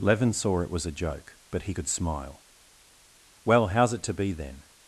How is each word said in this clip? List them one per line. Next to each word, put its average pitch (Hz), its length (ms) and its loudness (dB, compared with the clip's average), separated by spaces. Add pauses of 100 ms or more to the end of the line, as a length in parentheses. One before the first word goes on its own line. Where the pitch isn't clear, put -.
Levin 110 300 4
saw 92 280 0
it 85 100 -4
was 85 160 -4
a 82 40 -4
joke, - 460 -6 (140)
but 90 120 -4
he 95 120 -6
could 85 160 -4
smile. 71 560 -6 (1000)
"Well, 113 220 6
how's 117 260 2
it 104 120 -6
to 101 100 -4
be 98 180 -2
then? 71 300 -10 (240)